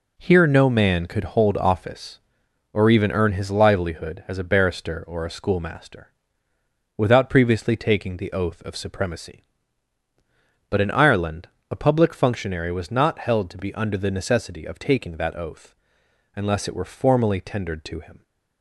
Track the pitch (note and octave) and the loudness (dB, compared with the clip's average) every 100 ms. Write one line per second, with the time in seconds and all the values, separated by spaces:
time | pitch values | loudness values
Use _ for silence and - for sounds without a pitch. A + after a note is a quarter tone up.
0 | _ _ - F3+ E3 C3+ C3+ A2+ G2+ F2 | _ _ 4 6 6 6 6 4 4 2
1 | E2+ A2 F#2+ - G#2+ F#2+ F#2 F#2 - - | -2 -6 -2 2 2 2 2 0 -4 -14
2 | - - _ _ _ _ _ G#2+ A2 A2+ | -18 -20 _ _ _ _ _ 2 4 4
3 | G#2 G#2 G#2+ F#2+ G2 G2+ G#2+ G2 E2+ E2 | 4 2 0 0 -4 4 4 4 -2 -6
4 | E2+ E2 - F#2 F2+ G2 F#2 - - D#2+ | -10 -12 -10 -8 0 2 2 0 -8 -8
5 | - E2+ E2+ - - F#2 E2 F#2 - G2 | -8 -8 -8 -6 -4 -2 -4 -12 -18 -20
6 | - _ _ _ _ _ _ _ _ - | -20 _ _ _ _ _ _ _ _ -4
7 | G#2 B2 B2+ C3+ A#2+ A2 - A2+ - G2+ | 4 4 4 2 4 2 0 -2 0 0
8 | F#2+ F2+ F#2+ F#2+ F2 - - - - - | -2 -10 -8 -4 -4 -6 -14 -12 -12 -6
9 | F#2 D#2+ - - _ _ _ _ _ _ | -6 -6 -16 -20 _ _ _ _ _ _
10 | _ _ _ _ _ _ _ G2+ G2+ - | _ _ _ _ _ _ _ -2 0 2
11 | D3+ G#2 E2 D#2+ - _ _ A2 D3 D3+ | 4 4 -2 -8 -18 _ _ -2 0 2
12 | E3 - C3 A2+ G2+ F2 E2+ F2+ F2 A#2+ | 2 2 -2 -2 -6 -6 -4 -6 -4 0
13 | D#3 - - A2+ F2+ G2 G2 - A2 G2 | 0 -2 -2 -2 -2 -8 -10 -6 -4 -2
14 | G2 F#2+ - A#2+ - E2 D#2 E2 - C3+ | -2 -4 -2 -2 -2 -14 -14 -10 -2 -2
15 | F2 D#2+ E2 E2+ E2 - - _ _ _ | -2 -6 -6 -6 -12 -12 -20 _ _ _
16 | _ _ _ - G2+ G2+ - - F2+ - | _ _ _ -8 -2 -2 -4 -8 -10 0
17 | C3 B2+ A2 F#2+ - G#2 E2+ D#2+ - E2 | 2 4 2 -2 -6 -8 -6 -8 -10 -14
18 | - D#2+ _ _ _ _ | -14 -20 _ _ _ _